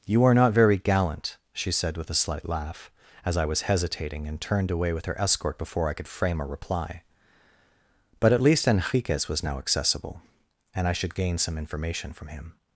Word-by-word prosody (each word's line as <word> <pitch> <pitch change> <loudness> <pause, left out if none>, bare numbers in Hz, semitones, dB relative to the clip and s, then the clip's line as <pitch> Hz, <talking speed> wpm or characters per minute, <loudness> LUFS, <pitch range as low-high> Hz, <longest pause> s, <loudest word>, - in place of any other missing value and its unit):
"You 115 +5 +4
are 125 -1 +8
not 125 -1 +6
very 110 -3 +7
gallant," 95 -4 -1 0.2
she - - -4
said, 80 +1 0
with 80 - -8
a 85 - -5
slight 80 +1 0
laugh, 80 -1 -7 0.3
as 90 -1 -2
I 80 - +1
was 75 0 0
hesitating, 80 -6 -2
and 75 +1 -9
turned 95 0 -1
away 85 0 -1
with 80 - -6
her - - -5
escort - - +1
before - - -3
I - - -4
could - - -11
frame 85 -4 -2
a - - -5
reply. 70 0 -7 1.2
But 110 +1 +6
at 125 - +3
least 145 +1 +5
Enriquez 105 - +1
was - - -2
now 70 -3 -4
accessible, 65 - 0 0.5
and 90 -1 -1
I 90 - +1
should 90 0 -4
gain 90 -2 -2
some 85 -1 0
information 80 +2 -6
from - - -16
him. 75 +2 -14
85 Hz, 200 wpm, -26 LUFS, 80-100 Hz, 1.2 s, are